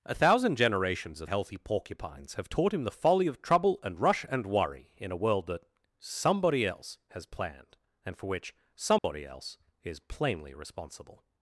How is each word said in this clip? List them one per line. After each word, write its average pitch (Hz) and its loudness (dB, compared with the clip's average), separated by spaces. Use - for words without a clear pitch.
A - -4
thousand 214 6
generations 95 2
of 78 -8
healthy 98 -2
porcupines - -6
have - -8
taught 196 0
him 151 -2
the 104 -2
folly 185 4
of 143 -4
trouble 175 2
and 87 -6
rush 160 2
and 131 -2
worry 90 0
in 98 -8
a 90 -4
world 101 2
that 87 -6
somebody 165 2
else - -6
has 87 -10
planned, 76 -10
and 92 -8
for - -10
which 95 -4
somebody 76 0
else 65 -14
is 80 -8
plainly 82 -4
responsible. - -14